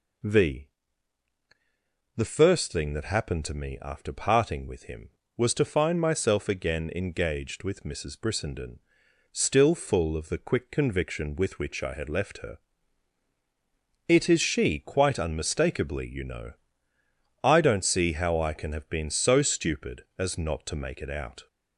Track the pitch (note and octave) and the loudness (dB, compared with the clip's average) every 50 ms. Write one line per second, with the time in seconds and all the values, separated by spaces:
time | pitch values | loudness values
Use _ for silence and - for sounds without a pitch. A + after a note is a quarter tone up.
0 | _ _ _ _ - G#2+ G#2 A2 F#2 D2+ C2 C2 C2+ _ _ _ _ _ _ _ | _ _ _ _ -4 4 4 6 4 4 0 -6 -14 _ _ _ _ _ _ _
1 | _ _ _ _ _ _ _ _ _ _ _ _ _ _ _ _ _ _ _ _ | _ _ _ _ _ _ _ _ _ _ _ _ _ _ _ _ _ _ _ _
2 | _ _ _ - A2 - - - D3+ F3+ F#3 - - - - E2 D2 D2 D2 D2+ | _ _ _ -4 -4 -2 4 6 6 6 6 4 0 -2 -2 -2 -2 -2 -4 -6
3 | - - G2 A2 - - F2 E2 D2 - D2 C#2+ C#2+ C2+ C2 A#1 - C#2+ C#2 - | -4 -2 -2 -2 -2 -2 -4 -4 -4 -6 -6 -6 -8 -8 -10 -10 -10 -12 -12 -10
4 | _ - C#2 - - G2 A2 A#2 G#2 - - C#2 C2+ B1+ B1+ - - - B1 A1 | _ -12 -10 -4 0 2 4 4 2 0 -6 -8 -8 -10 -12 -14 -12 -14 -14 -14
5 | A1 - _ _ _ _ _ - A#2 A#2+ - - D3 - - D3+ D3+ D#3+ F3 F3 | -14 -20 _ _ _ _ _ 0 0 0 2 0 0 2 2 2 2 2 2 2
6 | E3 D#3+ D#3+ - - A2+ G#2 G2+ - - G2+ F#2 - E2+ E2 D#2+ D#2+ D#2+ - E2+ | 2 0 0 2 2 2 2 2 2 -2 -4 -2 0 -2 0 0 -2 -4 -4 -4
7 | F#2 F#2 E2 - F2 D#2+ D2+ C#2+ C#2+ C2+ - - - F#2+ G2 - - D#2 C#2 - | -4 -4 -2 -2 -2 0 -2 -4 -6 -10 -12 -8 -6 -6 -6 -6 -8 -10 -10 -8
8 | - D2+ C#2 _ - F2 - - - D2+ C2 C2 B1+ B1 A#1+ - _ _ _ _ | -10 -12 -12 _ -4 -4 -4 -2 -6 -6 -8 -8 -10 -12 -12 -18 _ _ _ _
9 | _ _ _ _ _ _ _ - - - - C3+ C#3 D3+ E3+ - - - A2 F#2 | _ _ _ _ _ _ _ -2 -2 4 6 6 6 6 4 0 0 0 2 2
10 | E2 D#2+ D#2 D#2+ D#2 - F2 D#2+ _ - - B2 - _ - - D3 B2+ F#2 F2+ | 2 2 -2 -4 -4 -4 -6 -6 _ -2 -2 -2 -2 _ -2 0 0 0 0 0
11 | D#2+ - - - D#2 D2+ C#2+ D#2+ F#2+ F#2 - - D2 D2 - - - C2 B1+ C#2+ | -2 -2 -6 -6 -6 -6 -2 -2 -2 -2 -2 -6 -8 -6 -6 -6 -6 -6 -6 -6
12 | C#2+ C#2 D2+ F#2 G2+ - - - - - A1+ _ _ _ _ _ _ _ _ _ | -8 -4 -4 -4 -4 -4 -10 -14 -14 -14 -14 _ _ _ _ _ _ _ _ _
13 | _ _ _ _ _ _ _ _ _ _ _ _ _ _ _ _ _ _ _ _ | _ _ _ _ _ _ _ _ _ _ _ _ _ _ _ _ _ _ _ _
14 | _ - E3+ E3 - - E3+ E3 - - - A#3+ A3 C#3 D#2 C#2+ _ - - C#3 | _ 4 4 4 6 6 4 4 4 0 2 2 2 2 0 -2 _ -2 4 4
15 | C#3+ C#3+ B2 - E2+ E2+ D#2+ D#2+ D#2 - - - D#3 F3 - - F2+ C#2 C#2+ C2+ | 4 4 4 0 -2 -2 -2 -2 -4 -2 0 2 2 0 2 -2 -4 -4 -4 -6
16 | B1+ A#1+ B1+ C#2 C2+ B1+ B1 A#1 A1+ A#1 - _ _ _ _ _ _ _ _ _ | -6 -6 -8 -8 -8 -8 -10 -10 -12 -14 -16 _ _ _ _ _ _ _ _ _
17 | _ _ _ _ _ _ _ _ - B2 D3+ E3+ D#3+ C#3+ A2 F#2+ - - - F#2+ | _ _ _ _ _ _ _ _ 2 4 6 6 6 4 2 2 0 0 2 2
18 | F2 E2+ D#2+ D#2 F2 E2+ E2+ D#2+ D#2+ D#2 D2+ - - D#2 D2+ D#2 - _ E2 D#2+ | 2 2 2 0 0 0 2 2 0 -2 -2 -4 -6 -6 -6 -8 -6 _ -4 -4
19 | D2+ D2+ - - - - B2+ C#3+ C#3+ - - - - E2+ C#2+ - - C2+ B1 - | -4 -2 -2 0 2 4 4 4 2 2 -2 -2 -2 -2 -2 -2 -6 -12 -12 -14
20 | - _ _ - F#2 F2+ - - E2 D#2 D2 - _ - - D2+ C2 C2 C2 - | -18 _ _ -6 -6 -4 -4 -4 -4 -4 -4 -6 _ -8 -6 -6 -6 -8 -8 -10
21 | D2+ C2+ C#2 D2 C2+ A1+ - - - _ _ _ _ _ _ | -8 -8 -6 -8 -8 -10 -12 -18 -20 _ _ _ _ _ _